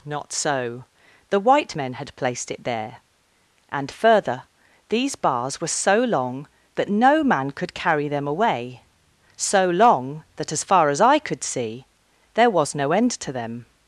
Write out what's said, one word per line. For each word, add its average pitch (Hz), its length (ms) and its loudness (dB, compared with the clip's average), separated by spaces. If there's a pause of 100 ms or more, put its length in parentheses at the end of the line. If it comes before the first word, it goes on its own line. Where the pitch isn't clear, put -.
"Not 147 300 -10
so; 127 520 -4 (440)
the 202 100 2
white 254 380 2
men 131 200 -6
had - 200 -14
placed - 380 -6
it - 100 -12
there. 113 380 -6 (680)
And 143 220 -6
further, 180 520 2 (440)
these 254 300 -4
bars 135 420 -2
were 165 80 -6
so 208 360 0
long 139 440 -2 (300)
that 160 120 -4
no 262 360 4
man 139 260 0
could - 220 -8
carry 151 340 0
them 143 200 -4
away 143 580 -4 (500)
so 190 340 2
long 156 560 2 (100)
that - 180 -8
as 151 100 -6
far 170 260 4
as 143 120 0
I 269 180 6
could - 240 -6
see 120 440 -8 (480)
there 240 160 4
was 160 240 0
no 143 180 -2
end 226 200 2
to - 200 -10
them." 117 340 -8 (200)